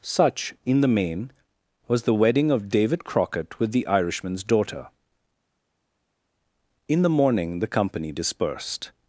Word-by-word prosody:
Such, - - +1
in 130 +2 +3
the 140 - +4
main, 100 0 0 0.6
was 120 -1 +1
the 115 -1 +3
wedding 115 +8 +4
of 115 -8 0
David 110 +1 +1
Crockett - - -3
with 115 -2 0
the 125 - 0
Irishman's 95 0 -1
daughter. 110 -1 0 2.0
In 160 +4 +3
the 170 -3 +3
morning 110 - +2
the 110 - -1
company 95 -8 -2
dispersed. - - -4
110 Hz, 130 wpm, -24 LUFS, 95-130 Hz, 2.0 s, the